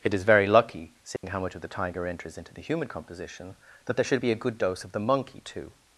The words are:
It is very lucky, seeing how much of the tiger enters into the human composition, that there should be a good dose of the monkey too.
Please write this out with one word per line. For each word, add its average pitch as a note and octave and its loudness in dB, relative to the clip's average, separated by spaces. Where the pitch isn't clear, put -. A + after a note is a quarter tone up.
It G#2 0
is F#2 -2
very G#2 8
lucky, G#2 4
seeing - -10
how F#2+ -6
much F#2 -4
of F2 -14
the - -12
tiger F2+ -4
enters F2 -10
into E2 -14
the F2 -14
human D3+ -4
composition, F2 -12
that C3 -2
there B2 2
should B2+ 2
be B2 2
a A2+ 4
good A2+ -4
dose F#2 -2
of F#2+ -16
the A2 -4
monkey B2 -2
too. - -14